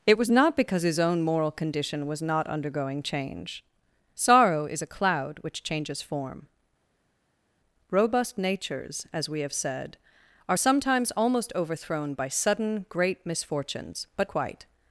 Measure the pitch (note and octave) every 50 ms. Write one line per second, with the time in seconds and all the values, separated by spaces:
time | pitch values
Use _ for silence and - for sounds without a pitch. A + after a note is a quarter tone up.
0 | _ - G#3+ G#3+ A#3+ A3+ A#3 B3 C#4+ E4 E4 - B3+ - F#3+ F3+ E3 E3+ D#3 E3
1 | E3+ E3+ F3 E3+ E3 D#3+ E3 D#3+ D#3 D3+ - - D#3+ D#3 D3 D3 C#3+ - - D3
2 | C#3+ D3 D#3 D3+ D#3+ D#3+ D#3+ D#3 D#3 - D3+ D3+ C#3+ D3 C#3 D3+ C#3 C3+ C3+ C#3+
3 | C#3+ - - C#3+ C3+ C#3 - F2 F2 - - - _ _ _ _ _ _ _ _
4 | _ _ _ - - - B3 B3+ B3 G3 D#3+ D3+ D3+ - - D#3 E3 - - -
5 | G3+ F#3+ F3 D3 C3+ C#3+ D3+ - - D#3+ - - _ - D#3+ D#3 D3+ - D3 -
6 | - - D3+ C#3+ C#3 C3 - - C#3+ _ _ _ _ _ _ _ _ _ _ _
7 | _ _ _ _ _ _ _ _ _ _ _ _ _ _ _ _ _ _ F#3 F#3+
8 | A3 A#3 A#3 B3 B3 - - - F#3+ F#3 G3 F#3+ - - C#3+ C3 - - C#3+ -
9 | - - - E3 C#3+ - D3+ D3+ C#3+ C#3+ - - - C#3+ C3 C3 - - - _
10 | _ _ _ _ _ _ _ _ _ - F3+ F3 - C4 C4+ C#4+ C4+ C4+ C4 B3+
11 | B3 - - - A3 B3 B3+ A#3+ A3+ - - F3+ E3+ D#3 E3 E3 - - E3+ D3+
12 | D3 D3 C#3 - C3 C3 - - - G#3 G#3 G#3 A3 G#3+ A3 G#3 F#3 _ - F3
13 | F3+ F#3 F3+ _ _ F3 E3 - - - D#3 C#3+ C3+ - - - E2+ E2 F2 -
14 | - _ _ - G3+ - - D#3 C3+ - - _ - _ _ _ _ _